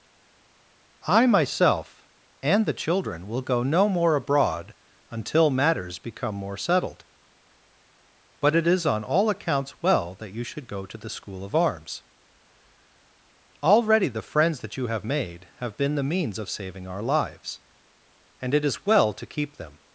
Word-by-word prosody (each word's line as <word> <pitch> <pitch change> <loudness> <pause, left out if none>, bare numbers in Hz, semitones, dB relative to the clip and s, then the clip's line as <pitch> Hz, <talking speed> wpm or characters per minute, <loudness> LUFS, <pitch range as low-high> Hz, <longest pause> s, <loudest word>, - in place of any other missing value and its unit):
"I 235 +3 +6
myself 240 - +2 0.3
and 215 +2 +3
the - - 0
children 155 - -3
will 120 +4 -3
go 125 -2 0
no 170 +10 +3
more 170 -4 +3
abroad 140 - +1 0.4
until 150 +8 +2
matters 130 - +1
become 110 -2 -6
more 100 0 -7
settled, 180 - -1 1.3
but 150 +2 +3
it 165 0 +3
is 175 -2 +3
on 110 -6 +1
all 195 - +2
accounts 140 -8 -2
well 95 - +2
that 105 0 -12
you 120 +4 -6
should 150 0 -9
go 95 -2 -7
to 110 - -12
the 110 0 -11
school 95 -3 -9
of 100 - -10
arms. - - 0 1.6
Already 215 +3 +5
the 110 -3 -6
friends 155 +1 +1
that - - -9
you 130 -2 -2
have 110 -2 -4
made 90 -9 -4
have 120 -4 -7
been 140 +1 0
the 140 - 0
means 145 - -2
of 105 - -6
saving 95 -2 -7
our 95 +3 -7
lives, 145 +6 -2 0.8
and 125 +1 -5
it 150 0 +3
is 145 +7 -2
well 205 - +5
to - - -11
keep 145 -1 -5
them. 75 -2 -14
135 Hz, 160 wpm, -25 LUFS, 105-165 Hz, 1.6 s, I